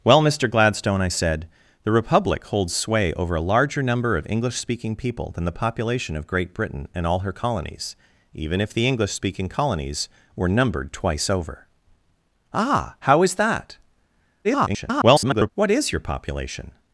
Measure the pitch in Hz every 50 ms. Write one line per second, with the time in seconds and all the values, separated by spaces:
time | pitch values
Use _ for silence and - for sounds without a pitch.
0 | _ 113 131 156 151 151 147 - - 110 117 113 107 107 101 - - 107 98 95
1 | 95 90 - - 92 82 80 78 82 - _ _ _ _ _ _ _ 110 110 117
2 | 113 - 156 190 185 98 80 - - - - 104 95 85 - - - - 110 110
3 | 101 82 - - 90 85 87 78 82 90 104 117 139 143 - 147 135 123 120 120
4 | 120 120 104 78 - - 101 113 117 127 120 - - - 123 113 - 110 110 -
5 | - 123 120 - 76 80 - - 85 87 82 - - 113 - - 113 113 123 127
6 | - - 80 78 78 - 92 90 87 85 _ - 110 - - 69 69 - - 90
7 | 85 85 87 92 95 98 92 - - 120 117 95 76 - - - - - - _
8 | _ _ _ _ _ _ _ - 78 76 87 95 107 107 - 117 117 131 131 113
9 | 107 98 - - - 98 92 - 95 90 - - 147 143 104 78 69 69 73 -
10 | - - _ _ _ _ _ - 90 87 95 120 131 120 - 73 67 69 - -
11 | - 90 78 73 - - 98 92 80 - - - - _ _ _ _ _ - _
12 | _ _ _ _ _ _ _ _ _ _ - 160 220 269 269 113 65 64 - _
13 | - - 139 160 190 185 185 - 208 226 165 - - - - _ _ _ _ _
14 | _ _ _ _ _ _ _ _ _ 202 269 277 - - 98 - - - 240 294
15 | - 110 135 151 - 131 - 107 110 104 _ - 208 101 104 - - - - 71
16 | - - 71 65 - - 69 71 65 65 - - 58 - - _ _ _